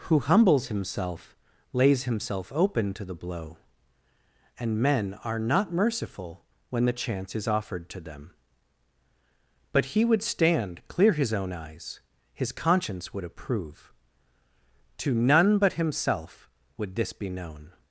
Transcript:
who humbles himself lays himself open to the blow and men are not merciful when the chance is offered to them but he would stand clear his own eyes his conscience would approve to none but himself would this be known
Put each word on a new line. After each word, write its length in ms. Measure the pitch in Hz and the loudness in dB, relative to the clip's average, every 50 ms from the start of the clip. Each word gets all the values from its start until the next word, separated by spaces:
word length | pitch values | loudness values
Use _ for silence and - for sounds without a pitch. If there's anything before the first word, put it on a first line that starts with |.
| - | 2
who 140 | - 160 147 | 2 2 2
humbles 480 | 120 - 165 214 233 196 151 131 - | 4 4 6 6 8 8 6 4 2
himself 680 | - 107 101 95 - - - 92 90 87 - - - _ _ _ _ _ _ _ _ - | 0 -4 -4 -4 -4 -4 -4 -4 -4 -4 -8 -12 -20 _ _ _ _ _ _ _ _ 0
lays 300 | 123 131 139 143 123 - | 4 6 6 4 4 2
himself 480 | 127 117 107 - - 101 95 92 - 127 | -2 -2 -2 -2 -4 -4 -6 -6 -4 0
open 400 | 151 180 202 - 117 104 98 95 | 0 0 2 2 0 -2 -2 -4
to 100 | - 104 | -6 -8
the 100 | 87 90 | -8 -8
blow 420 | 82 - 87 87 85 80 78 80 _ _ _ _ _ _ _ _ _ _ _ _ _ _ _ _ _ _ _ _ - | -8 -6 -6 -6 -6 -8 -10 -12 _ _ _ _ _ _ _ _ _ _ _ _ _ _ _ _ _ _ _ _ -6
and 180 | 123 113 110 107 | -4 -2 0 2
men 380 | 123 143 143 120 101 95 98 - - | 2 2 2 0 0 -4 -6 -8 -6
are 160 | 117 113 113 | -6 -4 -2
not 340 | 110 113 135 180 208 - 175 | -2 0 0 0 0 0 0
merciful 680 | 170 202 233 220 - 120 98 - - 92 85 85 - _ _ _ _ _ _ | 0 0 0 0 -2 -8 -8 -8 -10 -10 -10 -12 -16 _ _ _ _ _ _
when 160 | - 120 123 | -2 0 2
the 80 | 123 123 | 0 0
chance 420 | - - - 104 95 95 - - | -2 -4 -4 -4 -4 -6 -6 -8
is 120 | 110 101 | -4 -2
offered 420 | 113 107 107 101 - 98 87 85 - | 0 -2 -2 -2 -4 -8 -8 -8 -10
to 100 | - 95 | -14 -12
them 300 | 80 82 76 71 73 85 _ _ _ _ _ _ _ _ _ _ _ _ _ _ _ _ _ _ _ _ _ _ _ _ _ _ _ _ | -12 -12 -14 -14 -16 -18 _ _ _ _ _ _ _ _ _ _ _ _ _ _ _ _ _ _ _ _ _ _ _ _ _ _ _ _
but 140 | - 139 131 | 0 0 0
he 200 | - - 214 233 | 2 0 2 4
would 160 | 233 233 208 | 4 2 2
stand 600 | - - - - 165 165 175 135 104 92 87 - _ | 0 -6 0 2 2 2 4 2 -2 -4 -8 -12 _
clear 260 | _ - - 190 220 170 | _ 0 4 4 4 4
his 200 | 147 139 107 107 | 2 0 0 0
own 180 | 101 98 92 | -2 -2 -4
eyes 480 | 90 82 80 76 78 80 - - - - _ _ _ _ _ _ _ | -6 -8 -8 -12 -14 -16 -16 -16 -16 -18 _ _ _ _ _ _ _
his 180 | - 135 - | -6 -6 -6
conscience 600 | - - - 160 180 185 - - 95 90 - - | -6 -4 0 2 2 2 0 -4 -8 -8 -8 -8
would 120 | - 98 87 | -8 -6 -8
approve 680 | 82 _ - - - 127 107 85 76 76 - - - _ _ _ _ _ _ _ _ _ _ _ _ _ _ _ _ _ _ _ _ _ - | -8 _ -12 -4 -2 -2 -2 -2 -6 -12 -18 -20 -20 _ _ _ _ _ _ _ _ _ _ _ _ _ _ _ _ _ _ _ _ _ -4
to 160 | - 143 123 | -2 0 2
none 420 | 113 117 127 143 160 180 202 214 | 4 4 6 6 6 6 6 4
but 160 | 202 202 190 - | 4 4 2 2
himself 720 | 170 165 160 143 - - 143 110 85 80 - - - - _ _ _ _ _ _ | 2 -2 0 0 -2 -2 0 -2 -2 -4 -12 -16 -20 -20 _ _ _ _ _ _
would 180 | - 107 95 92 | -6 -6 -4 -2
this 160 | 110 110 - | -2 -2 -2
be 160 | - _ 104 | -4 _ -6
known 440 | 95 92 92 87 82 76 73 76 80 _ _ _ _ | -4 -4 -6 -6 -8 -10 -12 -16 -20 _ _ _ _